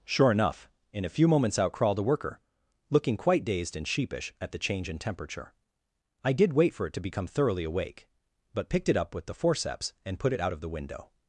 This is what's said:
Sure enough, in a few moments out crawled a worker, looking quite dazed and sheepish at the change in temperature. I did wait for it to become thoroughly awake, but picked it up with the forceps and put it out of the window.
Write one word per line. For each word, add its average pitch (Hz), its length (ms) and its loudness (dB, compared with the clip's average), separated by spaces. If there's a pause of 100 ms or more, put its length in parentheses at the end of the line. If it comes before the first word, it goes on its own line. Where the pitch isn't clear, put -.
Sure 131 260 4
enough, 101 380 0 (220)
in 101 140 -4
a 85 40 -4
few 156 180 4
moments 139 300 4
out 92 140 2
crawled 104 280 0
a 101 40 -2
worker, - 360 -2 (500)
looking 139 280 2
quite 180 280 2
dazed 90 300 -2
and 78 120 -6
sheepish - 540 -4
at 87 100 -8
the 82 80 -10
change 92 300 -4
in 80 100 -8
temperature. - 540 -8 (720)
I 139 100 2
did 160 200 4
wait 156 200 4
for - 120 -4
it 80 80 -8
to - 60 -6
become 92 280 -4
thoroughly 101 360 0
awake, 80 440 -4 (460)
but 98 160 -4
picked 180 200 0
it 131 80 2
up 85 180 -2
with 85 100 -6
the 101 80 -12
forceps - 600 -2 (120)
and 95 140 -6
put 131 140 0
it 110 80 -2
out 92 120 0
of 80 80 -8
the 82 80 -8
window. 71 420 -8 (180)